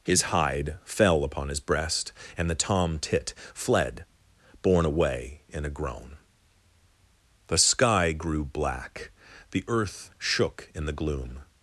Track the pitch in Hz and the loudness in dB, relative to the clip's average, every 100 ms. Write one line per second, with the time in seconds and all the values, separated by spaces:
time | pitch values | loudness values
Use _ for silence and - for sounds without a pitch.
0 | - 92 - 90 73 69 73 76 - - | 2 2 2 2 2 0 -4 -8 -10 4
1 | 101 80 71 - 71 71 - 78 80 - | 6 6 2 -4 -6 -6 0 0 0 -4
2 | - - - - 85 82 - 95 87 78 | -6 -14 -16 -4 -2 0 2 2 2 -2
3 | - 78 - - - - - 107 64 58 | 0 -2 -2 -14 -18 -8 2 2 2 -6
4 | - _ _ _ - - 98 90 80 76 | -16 _ _ _ -20 -2 4 4 4 2
5 | 78 62 62 73 _ 76 73 71 71 57 | 2 0 -8 -16 _ -8 -8 -6 -6 -8
6 | - 73 _ _ _ _ _ _ _ _ | -14 -20 _ _ _ _ _ _ _ _
7 | _ _ _ _ - 80 - - 123 101 | _ _ _ _ -2 2 4 4 4 4
8 | 85 78 82 78 71 76 71 64 - - | 2 0 -2 -2 -2 -4 -4 -4 -10 -14
9 | - _ - - - 143 127 117 101 - | -16 _ -20 -20 -6 -6 -2 -2 -2 -6
10 | - _ - - 90 - - 80 76 73 | -18 _ -4 0 0 -2 -14 -6 -6 -4
11 | 78 71 60 62 - _ | -2 -2 -6 -12 -16 _